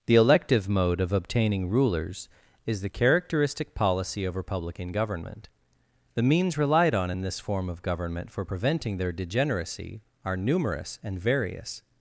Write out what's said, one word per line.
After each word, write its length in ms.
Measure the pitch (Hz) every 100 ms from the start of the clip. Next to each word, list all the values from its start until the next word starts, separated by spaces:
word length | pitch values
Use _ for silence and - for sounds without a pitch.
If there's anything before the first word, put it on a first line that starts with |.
| -
The 80 |
elective 520 | 113 113 165 - 120 95
mode 320 | 98 90 87
of 140 | 90
obtaining 560 | 98 - 120 110 98 90
rulers 580 | 117 131 82 85 92 - _ _ _
is 160 | - 104
the 80 | 98
characteristic 840 | - 123 170 - 156 147 - -
policy 500 | - 101 92 92 104
of 100 | 92
republican 560 | 90 - 95 85 - 90
government. 560 | 95 107 87 90 110 - _ _ _ _ _ _
The 80 | -
means 340 | 123 165 185 147
relied 380 | 143 156 170
on 160 | 107 90
in 100 | 90
this 180 | 95 -
form 300 | - 98 92
of 140 | 85
government 480 | - 87 85 85 87
for 160 | -
preventing 540 | 92 92 120 160 117 95
their 140 | 92
degeneracy 920 | 85 90 110 147 101 82 - 87 104 _ _
are 140 | 92 92
numerous 640 | 104 180 127 78 87 -
and 180 | 113 92
various. 640 | 104 139 95 - - - _ _